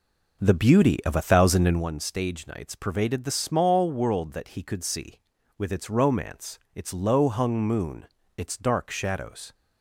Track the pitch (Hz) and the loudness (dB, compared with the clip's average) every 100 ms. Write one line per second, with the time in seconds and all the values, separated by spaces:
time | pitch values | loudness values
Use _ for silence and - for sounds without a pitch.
0 | _ _ _ _ 98 87 110 185 151 76 | _ _ _ _ 2 4 8 8 6 2
1 | - 78 - 90 92 92 87 85 82 76 | 0 -2 4 6 6 6 4 2 -2 -6
2 | - 95 92 87 - - - - 104 92 | -8 -6 -6 -8 -14 -16 -16 -10 -6 -2
3 | 113 127 127 - - 160 180 185 180 127 | -2 -2 -4 -6 -2 0 2 2 0 -2
4 | 120 98 80 - - - - 95 - - | 0 0 -4 -10 -12 -12 -8 -8 -6 -8
5 | - _ _ _ _ _ 98 95 - 110 | -10 _ _ _ _ _ -6 -6 -4 0
6 | 143 117 53 - - - _ - - 90 | 2 0 -6 -14 -16 -18 _ -14 -10 -4
7 | 101 131 143 107 123 117 107 113 80 60 | 0 2 2 0 -2 0 0 -2 -4 -8
8 | - _ _ - 87 - 127 113 - - | -18 _ _ -12 -10 -6 -2 -2 -4 -8
9 | 98 92 57 - - _ _ _ | -6 -6 -10 -16 -20 _ _ _